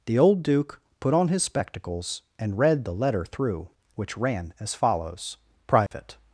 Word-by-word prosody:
The 115 0 +1
old 185 +6 +7
Duke 145 -2 0 0.2
put 135 - +1
on 175 +2 +5
his 180 +1 +2
spectacles 90 - -5 0.2
and 105 -3 -4
read 145 -1 +4
the 85 - -5
letter 135 +9 0
through, 95 -10 -4 0.3
which 105 -2 -7
ran 105 -9 -3
as 105 0 -4
follows: 85 +3 -1 0.3
Private. - - +2
120 Hz, 160 wpm, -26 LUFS, 90-145 Hz, 0.3 s, old